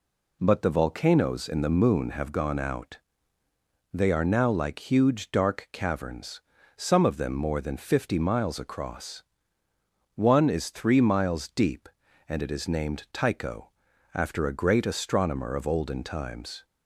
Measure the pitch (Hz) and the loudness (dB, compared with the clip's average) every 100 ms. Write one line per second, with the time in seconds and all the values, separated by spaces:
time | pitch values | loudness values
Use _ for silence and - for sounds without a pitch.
0 | _ _ _ _ 92 107 95 78 80 - | _ _ _ _ 2 4 2 2 2 2
1 | 160 165 73 64 - 80 76 85 123 87 | 4 4 4 -2 -4 -2 2 4 4 4
2 | 62 64 71 76 73 71 67 64 - - | 0 -6 -6 -4 -4 -4 -4 -6 -12 -20
3 | _ _ _ _ _ _ _ _ _ 87 | _ _ _ _ _ _ _ _ _ -2
4 | 98 80 82 110 123 98 76 - - 131 | 0 2 2 2 2 0 -2 -6 0 4
5 | 131 113 - 104 92 - - - 92 76 | 4 2 -2 0 0 -2 -14 -6 -4 -4
6 | 64 62 - - _ _ _ _ - 180 | -8 -12 -14 -18 _ _ _ _ 2 4
7 | 151 73 65 67 76 73 71 67 - 143 | 4 0 -4 -2 -2 -2 -4 -8 0 -2
8 | - 90 85 120 101 73 - - 67 60 | 0 -2 0 0 -2 -6 -10 -10 -10 -10
9 | - - _ _ _ _ _ _ _ _ | -14 -16 _ _ _ _ _ _ _ _
10 | _ - 110 135 151 82 - - 110 135 | _ 0 4 6 4 0 -4 -2 4 6
11 | 117 98 92 82 - - 92 64 - _ | 6 4 0 -2 -4 0 0 0 -16 _
12 | _ _ _ 80 71 71 90 80 76 71 | _ _ _ -4 -4 -4 -2 -2 -2 -4
13 | - - 127 - 65 55 - _ _ _ | -8 -2 -2 -2 -8 -10 -16 _ _ _
14 | _ - 85 - 71 69 87 113 110 - | _ -4 -2 0 -2 0 2 2 2 -6
15 | - 104 90 67 60 71 73 82 71 65 | -2 0 0 -2 -4 -4 0 -2 -2 -6
16 | - 80 64 58 62 - _ _ | -6 -8 -8 -10 -14 -16 _ _